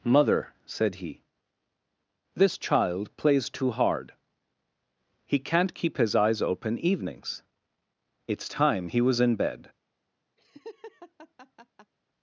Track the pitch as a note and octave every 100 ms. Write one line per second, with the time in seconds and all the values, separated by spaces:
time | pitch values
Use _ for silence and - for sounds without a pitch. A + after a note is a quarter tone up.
0 | A#2+ C3+ B2+ F2+ - _ - - G#2+ F2+
1 | E2+ C#2+ _ _ _ _ _ _ _ _
2 | _ _ _ - F#3+ - - C#3 G2 F2+
3 | G#2+ - D3 C#3+ - - C3 A#2 A2 D2+
4 | C2 - _ _ _ _ _ _ _ _
5 | _ _ _ C#3 - E3+ F#3 - E3+ -
6 | A2+ A2 G#2+ G#2+ F2 F#2 A2 A#2 E3+ F3+
7 | F2+ B1 - - _ _ _ _ _ _
8 | _ _ - G#2 - - D3+ G#2 F2 A#2+
9 | B2 A#2+ B2 G#2 E2+ B1+ - _ _ _
10 | _ _ _ _ _ C#4+ A4+ - A4 _
11 | F4 _ E4 _ C4+ - - _ G#3+ _
12 | _ _